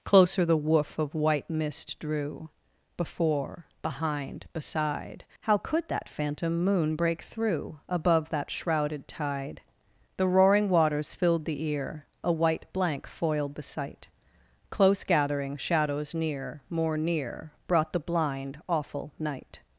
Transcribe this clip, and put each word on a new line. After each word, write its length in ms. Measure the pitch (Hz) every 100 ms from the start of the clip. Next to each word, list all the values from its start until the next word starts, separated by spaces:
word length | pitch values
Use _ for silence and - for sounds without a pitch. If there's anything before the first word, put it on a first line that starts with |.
Closer 420 | - 196 180 -
the 120 | 165 160
woof 400 | 151 160 151 -
of 160 | 147
white 360 | 156 151 151 -
mist 480 | 156 156 - - -
drew, 500 | 151 151 147 - 156 _ _ _ _ -
Before, 680 | 170 - 160 147 139 - - _
behind, 640 | - 131 160 147 135 - -
beside. 760 | 160 - 160 151 147 - - - -
How 160 | - 208
could 300 | - 320 -
that 200 | 135 -
phantom 540 | - 147 147 165 170
moon 320 | 185 196 156
break 260 | 156 170 165
through, 580 | - - 226 151 - 156 -
Above 420 | 175 175 165 151
that 200 | 151 -
shrouded 580 | - - 156 147 147 -
tide? 540 | - 147 139 139 151 _ _ _ _ _ -
The 100 | 190
roaring 420 | 185 190 202 208
waters 440 | 175 156 147 151
filled 340 | - 175 170 156
the 160 | 147
ear, 420 | 156 147 131 151 - _
A 80 | 180
white 340 | 165 160 165 -
blank 360 | 190 180 139 -
foiled 480 | - 160 151 143 143
the 60 |
sight. 460 | - - 139 - - _ _ _ _ _ _
Close 340 | - 196 202
gathering 540 | - 160 143 143 139 139
shadows 560 | - 165 151 143 151
near, 480 | 165 160 143 131 147 _
more 260 | 165 160 156
near, 560 | 160 165 131 - 151 _ -
Brought 240 | 175 156
the 80 | 175
blind, 580 | - 170 151 135 135 143 -
awful 440 | 165 143 143 147 -
night. 400 | 156 135 - - _